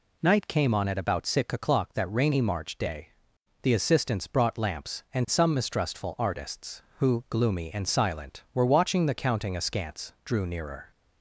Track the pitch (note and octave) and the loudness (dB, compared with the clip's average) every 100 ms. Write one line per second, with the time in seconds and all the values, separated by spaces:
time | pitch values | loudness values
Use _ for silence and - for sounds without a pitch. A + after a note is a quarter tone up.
0 | _ _ D#3+ G#3 - D#3 C#3 G#2 G2 F#2+ | _ _ 4 4 2 2 4 2 2 0
1 | F2+ F2 - D3 - A#2+ - B2+ F#2 - | 0 -2 0 -2 -2 -4 0 0 0 -4
2 | F#2 A2 D3 C3+ A2+ E2+ D#2 - F#2 D2+ | -2 0 2 2 2 0 -6 -6 -6 -6
3 | - _ _ _ _ _ C3+ A#2 - D#3+ | -14 _ _ _ _ _ 0 2 4 2
4 | - G#2 - C#3 A#2 - G#2+ D#2 - - | 2 -4 -2 0 0 0 -4 -4 -10 -14
5 | _ C3 B2 - E3+ C#3+ - G#2 F2 - | _ -4 0 2 2 2 -2 -2 -4 -4
6 | F#2 F2 A2+ D#2 D2 - - - _ - | -8 -2 -4 -2 -8 -12 -14 -16 _ -2
7 | C3+ A#2+ - A2+ A#2 F#2 E2 G2+ F#2 - | 0 0 -2 0 2 0 -4 -6 -2 2
8 | G#2 D#2 C#2 - _ B2+ B2 D3 F3+ F#3 | 0 -2 -10 -16 _ 0 4 4 4 2
9 | D#3 B2 C3 A2 G#2 F2+ - G#2 D#2+ - | 0 0 -2 0 -2 -4 -4 -4 -6 -10
10 | - _ - A#2 F2+ E2+ D2+ C#2 - _ | -16 _ -2 0 0 -4 -6 -10 -14 _
11 | _ _ | _ _